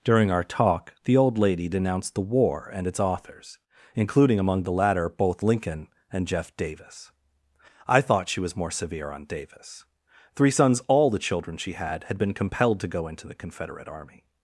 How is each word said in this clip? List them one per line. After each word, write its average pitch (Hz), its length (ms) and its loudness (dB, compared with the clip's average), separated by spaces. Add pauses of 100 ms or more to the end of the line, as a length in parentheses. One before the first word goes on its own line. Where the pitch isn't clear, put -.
During 110 280 4
our 90 120 0
talk - 600 0
the 123 120 2
old 131 220 4
lady 90 320 2
denounced 92 460 -2
the 104 60 0
war 98 520 0
and 92 140 -4
its 90 120 -4
authors, - 600 -4 (340)
including 117 460 4
among 95 240 2
the 90 80 -4
latter 92 380 2
both 92 360 0
Lincoln 101 460 -2 (220)
and 92 160 -4
Jeff 82 280 -6
Davis. - 560 -10 (720)
I 127 140 4
thought 101 300 0
she - 100 -6
was 90 160 -4
more 85 160 -4
severe 80 400 -8
on 73 140 -14
Davis. - 580 -14 (520)
Three 139 160 4
sons 127 360 4
all 143 220 4
the 107 100 0
children 82 380 -6
she 90 160 -8
had - 320 -8
had - 120 -6
been 101 160 0
compelled 104 460 0
to 101 80 -6
go 82 200 -6
into 78 200 -14
the 85 80 -16
Confederate 80 540 -12
army. 76 340 -16 (200)